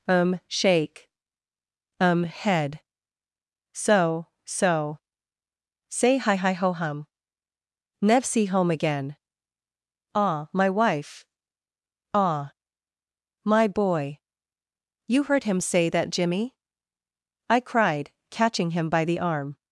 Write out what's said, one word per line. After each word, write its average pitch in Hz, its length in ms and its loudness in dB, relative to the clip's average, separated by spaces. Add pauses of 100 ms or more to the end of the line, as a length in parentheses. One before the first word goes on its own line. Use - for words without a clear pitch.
Um 180 400 2
shake - 640 0 (880)
um 175 240 2
head 160 560 -2 (920)
so, 165 540 2 (180)
so. 156 520 -2 (920)
Say 254 260 2
hi 226 200 0
hi 190 180 0
ho 185 180 0
hum. 151 340 -6 (960)
Nev 233 240 4
see 220 220 0
home 185 240 0
again. 147 480 -4 (960)
Ah, 170 400 -2
my 190 160 2
wife! 190 560 -2 (880)
Ah, 156 400 0 (920)
my 214 240 4
boy!'" 170 520 -2 (840)
"You 269 180 2
heard 277 200 0
him 190 160 0
say 170 300 0
that, 170 200 -2
Jimmy?" 180 460 -2 (960)
I 240 100 4
cried, 180 520 -2 (180)
catching 220 400 -2
him 165 180 -2
by 165 160 0
the 170 160 -2
arm. 147 380 -4 (140)